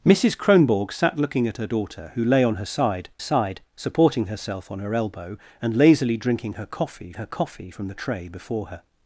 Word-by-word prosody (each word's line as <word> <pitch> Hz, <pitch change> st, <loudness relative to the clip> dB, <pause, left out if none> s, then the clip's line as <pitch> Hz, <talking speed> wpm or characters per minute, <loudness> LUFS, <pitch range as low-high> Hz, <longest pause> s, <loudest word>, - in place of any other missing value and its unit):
Missus 195 Hz, +4 st, +6 dB
Kronborg 135 Hz, -, +4 dB
sat 165 Hz, -2 st, 0 dB
looking 140 Hz, -4 st, 0 dB
at 110 Hz, -, -7 dB
her 110 Hz, -, -5 dB
daughter, 110 Hz, -3 st, -5 dB
who 115 Hz, -2 st, -1 dB
lay 130 Hz, +2 st, +5 dB
on 115 Hz, -3 st, +2 dB
her 105 Hz, +1 st, -8 dB
side 95 Hz, -1 st, -2 dB
side, -, -, -1 dB
supporting 155 Hz, -9 st, +2 dB
herself 100 Hz, -3 st, -8 dB
on 95 Hz, -1 st, -8 dB
her 100 Hz, +2 st, -6 dB
elbow 105 Hz, -3 st, -5 dB, 0.2 s
and 115 Hz, -1 st, -2 dB
lazily 140 Hz, -6 st, +6 dB
drinking 115 Hz, -2 st, -2 dB
her -, -, -10 dB
coffee 85 Hz, 0 st, -7 dB
her -, -, -9 dB
coffee 90 Hz, +1 st, -7 dB
from 95 Hz, +3 st, -10 dB
the 95 Hz, -, -10 dB
tray 100 Hz, -6 st, -6 dB
before 100 Hz, +4 st, -7 dB
her. -, -, -14 dB
110 Hz, 200 wpm, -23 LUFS, 100-130 Hz, 0.2 s, Missus